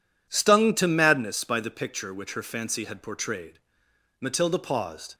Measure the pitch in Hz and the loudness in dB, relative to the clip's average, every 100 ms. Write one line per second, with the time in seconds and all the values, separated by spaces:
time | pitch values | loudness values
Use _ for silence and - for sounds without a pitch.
0 | _ _ _ - - 208 226 - 180 160 | _ _ _ 0 6 8 6 4 2 4
1 | 156 143 107 - - 117 110 - 123 - | 6 4 0 -8 -2 -2 -2 -8 -8 -8
2 | 98 95 98 117 - 117 113 - 104 101 | -10 -10 -8 -10 -8 -8 -6 -6 -6 -10
3 | - 101 - 101 80 _ _ _ _ _ | -12 -8 -6 -6 -10 _ _ _ _ _
4 | _ _ 131 127 170 180 - 127 90 78 | _ _ -6 0 0 0 -2 -2 -2 -10
5 | - | -16